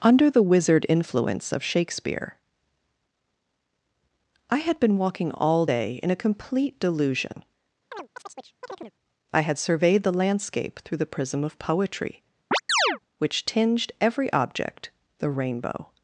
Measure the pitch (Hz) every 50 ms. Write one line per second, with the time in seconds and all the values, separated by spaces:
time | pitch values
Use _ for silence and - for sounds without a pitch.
0 | - 226 247 262 302 294 269 247 208 180 180 180 165 - 160 156 - - 160 165
1 | 165 - - 117 117 - 101 - - - - 139 - - - 175 170 - - -
2 | _ - - - - - - _ _ _ _ _ _ _ _ _ _ _ _ _
3 | _ _ _ _ _ _ _ _ _ _ _ _ _ _ _ _ _ _ _ _
4 | _ _ _ _ _ _ _ _ _ _ 233 285 320 330 320 - 254 220 202 196
5 | 185 190 185 - 185 151 - - - 156 165 165 165 151 127 120 110 101 123 -
6 | - 175 185 - - 214 208 - - - 262 262 277 262 - _ - 180 170 151
7 | 147 135 127 - - - - - _ _ _ _ _ _ _ _ _ _ 480 403
8 | 294 _ _ - - - - 269 - - _ _ - - - - 214 214 _ _
9 | _ _ _ _ _ _ - 160 156 160 147 - - - 170 156 175 170 190 208
10 | 196 196 180 180 185 196 202 202 - - - 135 - - _ - _ - 170 151
11 | 156 - - - 139 127 - 143 147 151 - _ - - 160 180 202 185 - -
12 | - - - _ _ _ _ _ _ _ - - _ - - - 659 453 294 240
13 | _ _ _ _ 151 156 - - - - - 226 220 226 233 233 - - - _
14 | 208 226 226 - 277 - - 147 127 127 - - - - _ - - - _ _
15 | _ _ _ _ - 147 139 135 131 127 120 120 - - - - - _ _ _